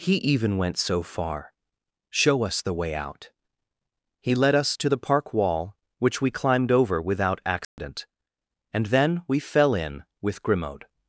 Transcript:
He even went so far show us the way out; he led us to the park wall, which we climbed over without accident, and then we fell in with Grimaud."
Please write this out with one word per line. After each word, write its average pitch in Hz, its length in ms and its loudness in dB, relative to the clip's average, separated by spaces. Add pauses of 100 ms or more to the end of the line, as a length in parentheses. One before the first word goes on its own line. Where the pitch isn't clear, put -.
He 190 140 0
even 113 420 0
went 90 220 -2
so 90 240 -2
far 80 500 -8 (560)
show 139 340 2
us 95 200 -4
the 95 100 -2
way 82 220 -2
out; 73 340 -8 (920)
he 127 140 -2
led 135 220 2
us 143 220 0
to 147 120 -2
the 135 80 2
park 143 340 0
wall, 92 440 0 (220)
which 123 240 0
we 131 100 2
climbed 127 400 0
over 104 300 4
without 95 440 -2
accident, 76 600 -6 (680)
and 110 140 0
then 147 420 2
we 139 120 0
fell 147 340 2
in 76 300 -4 (180)
with 101 200 -4
Grimaud." 82 440 -2 (220)